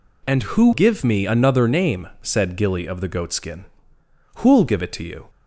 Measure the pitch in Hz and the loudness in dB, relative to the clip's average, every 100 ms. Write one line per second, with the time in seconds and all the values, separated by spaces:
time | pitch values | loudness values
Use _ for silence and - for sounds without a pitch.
0 | _ _ - 135 110 - 240 - 208 214 | _ _ -4 -2 0 4 4 6 2 2
1 | 123 104 98 117 135 127 117 151 185 92 | 0 0 0 2 2 2 2 0 -2 -4
2 | 82 - - 110 92 90 101 90 85 90 | -10 -14 -4 -2 -2 -2 -2 -2 -6 -8
3 | 90 87 85 - 85 80 101 _ _ _ | -6 -6 -6 -8 -10 -14 -18 _ _ _
4 | _ _ _ - 247 269 139 98 87 - | _ _ _ 0 4 4 4 0 -4 -10
5 | 85 - - _ | -12 -12 -18 _